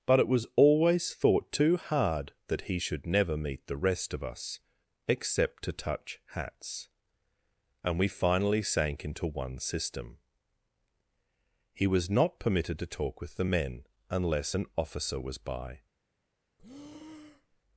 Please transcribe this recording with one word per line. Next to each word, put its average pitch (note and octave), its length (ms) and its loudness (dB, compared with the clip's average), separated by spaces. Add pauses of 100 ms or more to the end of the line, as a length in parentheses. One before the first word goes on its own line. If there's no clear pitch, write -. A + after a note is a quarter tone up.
But C3 140 6
it G#2 80 4
was B2 280 2
always D#3 580 6
thought - 380 2
too D#3+ 260 4
hard E2+ 560 0 (140)
that F#2+ 140 -2
he F#2 180 -2
should - 260 -4
never E2+ 320 2
meet D2 300 -6
the C#2+ 100 -4
rest F2+ 360 0
of C#2+ 100 -6
us, - 360 -10 (480)
except - 560 0
to F2+ 80 -4
touch - 560 -8
hats, - 640 -10 (960)
and E2+ 160 0
we G2 80 4
finally G2 540 2
sank D2+ 440 -2
into D#2 200 -4
one C2 340 -6
system. A#1+ 580 -6 (1600)
He G2 140 0
was F#2 220 2
not B2+ 300 2
permitted E2+ 400 0
to F2 60 -4
talk - 360 -6
with - 160 -12
the F#2 80 0
men, C#2+ 400 -2 (260)
unless F2 460 -2
an G2 120 -2 (100)
officer D#2 440 -4
was B1+ 180 -8
by. B1+ 420 -10 (2000)